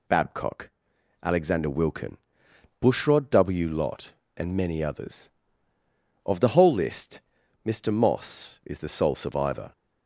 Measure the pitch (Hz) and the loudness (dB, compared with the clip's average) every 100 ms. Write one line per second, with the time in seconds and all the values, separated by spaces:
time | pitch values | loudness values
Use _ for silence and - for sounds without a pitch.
0 | _ 85 71 - 55 - - _ _ _ | _ 0 0 -4 -8 -8 -18 _ _ _
1 | _ _ 87 87 78 85 78 71 82 - | _ _ 0 0 2 0 0 0 -2 -2
2 | - - _ _ _ _ _ _ 127 127 | -12 -12 _ _ _ _ _ _ 2 2
3 | - 147 135 104 95 90 85 78 78 - | 2 2 4 4 4 0 0 0 -4 -6
4 | - _ _ - 85 95 90 80 76 69 | -18 _ _ -8 -4 -2 -2 -2 -4 -6
5 | - - - _ _ _ _ _ _ _ | -12 -14 -18 _ _ _ _ _ _ _
6 | _ _ - 90 120 170 180 113 64 - | _ _ -4 2 4 6 6 4 -2 -6
7 | - - _ _ _ _ 113 110 - 107 | -14 -18 _ _ _ _ -4 -2 0 2
8 | 113 57 - - - - - 73 78 - | 2 2 -6 -8 -10 -14 -14 -10 -8 0
9 | 80 65 73 71 71 67 - _ _ _ | 0 0 -4 -2 -2 -4 -12 _ _ _